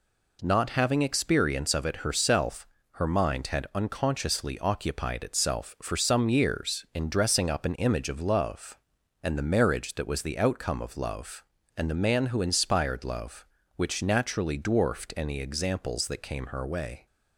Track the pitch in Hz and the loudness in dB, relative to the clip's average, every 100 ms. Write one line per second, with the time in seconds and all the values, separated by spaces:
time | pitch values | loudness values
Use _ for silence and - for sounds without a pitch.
0 | _ _ _ _ 85 101 120 135 127 143 | _ _ _ _ 2 2 2 2 2 2
1 | 139 - - 160 80 67 73 78 80 - | 2 -2 2 4 4 2 0 0 0 -2
2 | 76 - - 113 62 - - _ _ - | -2 0 4 4 2 -4 -18 _ _ -2
3 | 82 92 87 65 - 71 - 101 104 - | 2 4 2 0 -2 -4 -2 -4 -4 -2
4 | 135 135 - - 73 65 90 104 80 - | -2 0 -2 -2 -4 -2 -2 0 -4 -4
5 | 64 60 - - 80 58 - - - - | -4 -4 -4 0 0 -2 -6 -14 -6 -2
6 | - 120 117 127 101 - - - - 82 | 2 4 4 4 2 0 -4 -6 -6 -4
7 | 80 98 107 - 87 71 90 87 120 87 | 0 2 4 4 2 0 -2 0 2 2
8 | 69 69 90 107 62 - - - _ _ | -2 -4 0 2 0 -6 -16 -20 _ _
9 | _ _ 87 73 73 101 110 65 - - | _ _ -2 0 2 6 6 4 -4 -6
10 | 67 73 78 67 120 - - 69 60 - | -4 -4 -4 2 0 2 -4 -4 -6 -4
11 | 60 53 - - _ _ _ - 80 82 | -6 -6 -12 -16 _ _ _ -2 0 2
12 | 104 123 127 117 90 - - 92 71 64 | 2 2 2 0 0 0 2 2 2 -2
13 | 64 60 57 - - _ _ - 90 - | -6 -6 -8 -14 -20 _ _ -4 -2 0
14 | 92 110 - - 82 73 104 117 76 - | 2 2 2 -2 -2 -2 2 4 2 0
15 | - - 76 71 67 76 92 92 - 60 | -8 -4 -4 -4 -4 -2 -2 -2 -4 -4
16 | - 71 - 71 64 65 67 85 65 - | -4 -6 -6 -6 -4 -6 -4 -4 -6 -10
17 | _ _ _ | _ _ _